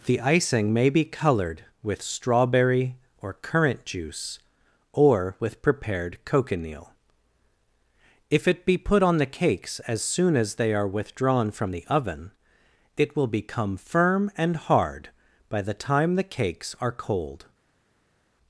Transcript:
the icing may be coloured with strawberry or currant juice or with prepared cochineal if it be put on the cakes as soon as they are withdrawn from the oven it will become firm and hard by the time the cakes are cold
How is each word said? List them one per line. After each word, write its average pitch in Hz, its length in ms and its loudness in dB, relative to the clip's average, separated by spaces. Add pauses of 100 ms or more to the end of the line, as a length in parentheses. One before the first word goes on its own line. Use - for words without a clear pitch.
the 123 160 0
icing 120 520 2
may 120 160 4
be 151 160 2
coloured 101 580 0 (200)
with 101 180 -4
strawberry 127 960 2 (260)
or 98 120 -10
currant - 520 -2
juice - 540 -10 (540)
or 107 460 4
with - 220 -6
prepared 92 640 -2
cochineal 82 640 -4 (1400)
if 151 160 2
it 175 180 0
be 185 140 2
put 202 240 4
on 170 140 4
the 143 100 2
cakes - 600 -2
as 113 140 -4
soon 180 340 2
as 110 200 0
they 110 180 0
are 104 140 0
withdrawn 107 640 0
from 98 200 -4
the 87 200 -8
oven 98 420 -4 (680)
it - 200 0
will 139 100 2
become 104 500 -4
firm 185 600 0
and 170 180 0
hard 82 540 0 (400)
by 104 120 -4
the 101 120 -6
time 147 420 0
the 190 80 -2
cakes 104 560 -6
are 123 140 -4
cold 78 560 -6 (1000)